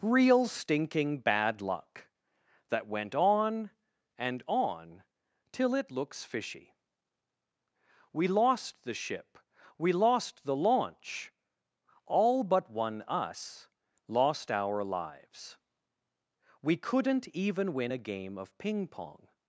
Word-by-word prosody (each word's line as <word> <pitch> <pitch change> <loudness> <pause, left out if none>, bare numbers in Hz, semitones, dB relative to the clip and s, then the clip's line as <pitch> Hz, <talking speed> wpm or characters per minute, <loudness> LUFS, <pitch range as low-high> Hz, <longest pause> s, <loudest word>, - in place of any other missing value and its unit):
Real 250 +2 +7
stinking 150 -5 0
bad 105 -2 +2
luck 95 -1 -7 0.6
that - - -1
went 105 -1 -5
on 215 +3 +3 0.5
and 125 0 -3
on 85 +2 -2 0.5
till 255 0 +1
it 275 - -2
looks 135 +2 -6
fishy. - - -8 1.4
We 165 +4 +1
lost 225 +6 +2
the - - -6
ship, - - -7 0.4
we 175 +4 +3
lost 225 +6 +3
the 140 -1 -1
launch, 225 - 0 0.8
all 250 +3 +4
but 185 -9 +2
one 110 -1 -4
us - - -5 0.4
lost 130 +7 +2
our 100 0 0
lives. 95 -2 -8 1.1
We 160 +4 +3
couldn't 260 +6 +1
even 195 +1 -1
win 130 -4 -2
a 130 - -3
game 100 -4 -8
of 95 0 -13
ping 205 -2 -3
pong. 75 - -15
150 Hz, 115 wpm, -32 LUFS, -, 1.4 s, Real